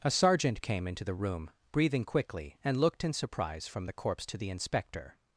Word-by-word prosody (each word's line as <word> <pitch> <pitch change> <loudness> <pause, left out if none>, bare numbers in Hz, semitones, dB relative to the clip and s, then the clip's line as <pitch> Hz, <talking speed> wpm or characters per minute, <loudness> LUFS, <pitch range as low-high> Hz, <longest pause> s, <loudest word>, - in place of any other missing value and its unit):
A 145 - +4
sergeant 150 - +5
came 95 -5 -1
into 90 +4 -6
the 100 -2 -3
room, 90 -4 -3 0.2
breathing 145 -6 +4
quickly, 75 -5 -2
and 135 -2 +2
looked 165 +4 +3
in 165 - +2
surprise 80 - -3
from 95 -3 -7
the 95 - -6
corpse - - -3
to - - -6
the - - -5
inspector. 90 -1 -4
105 Hz, 200 wpm, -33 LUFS, 90-145 Hz, 0.2 s, sergeant